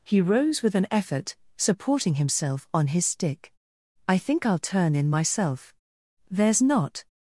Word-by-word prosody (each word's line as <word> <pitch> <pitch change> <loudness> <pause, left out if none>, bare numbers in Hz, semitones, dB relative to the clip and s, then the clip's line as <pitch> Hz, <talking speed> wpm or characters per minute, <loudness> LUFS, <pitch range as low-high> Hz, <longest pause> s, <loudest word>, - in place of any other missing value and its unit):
He 200 -2 +3
rose 255 - +2
with 220 -3 0
an 195 0 +2
effort, 185 -10 -2 0.2
supporting 220 - +1
himself 140 -1 -1
on 160 -4 +2
his 170 +5 0
stick. 165 -4 -2 0.5
"I 185 0 +4
think 275 - -1
I'll 190 -7 +2
turn 170 -2 0
in 145 +1 +1
myself. 155 - -1 0.6
There's 210 +4 +3
not 280 +2 +1
185 Hz, 150 wpm, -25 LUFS, 150-220 Hz, 0.6 s, I